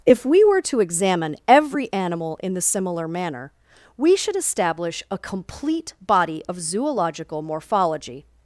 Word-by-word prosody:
If 255 0 +6
we 345 +10 +7
were 400 -3 +6
to 275 -8 -2
examine 170 -4 +1
every 280 0 +5
animal 170 -4 -4
in 185 0 -5
the 180 - -5
similar 175 -3 0
manner, 160 -6 -7 0.5
we 325 +9 +5
should 405 +1 -2
establish 170 - -2
a 195 - -4
complete 290 - -6
body 165 -4 +1
of 180 0 -7
zoological 165 - -3
morphology. 155 - -3
180 Hz, 140 wpm, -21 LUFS, 160-255 Hz, 0.5 s, we